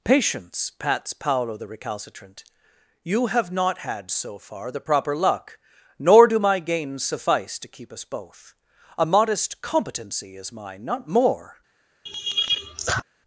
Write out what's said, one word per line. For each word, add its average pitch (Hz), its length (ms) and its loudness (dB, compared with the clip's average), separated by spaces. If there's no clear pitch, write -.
"Patience," 170 760 0
pats 139 340 -4
Paolo 123 440 -2
the 107 100 -10
recalcitrant 104 760 -12
"You 220 240 0
have 190 240 0
not 185 280 -2
had, 104 300 -8
so 104 300 -6
far, 107 320 -10
the 131 100 -8
proper 143 340 0
luck, 156 440 -2
"Nor 208 280 10
do 220 120 2
my 196 200 2
gains 151 440 -4
suffice 139 560 -2
to - 80 -14
keep - 260 -18
us 107 100 -12
both: - 520 -12
"A 165 80 2
modest 202 580 2
competency 107 760 -4
is 95 160 -12
mine, 104 320 -12
not 170 240 -6
more. 175 480 2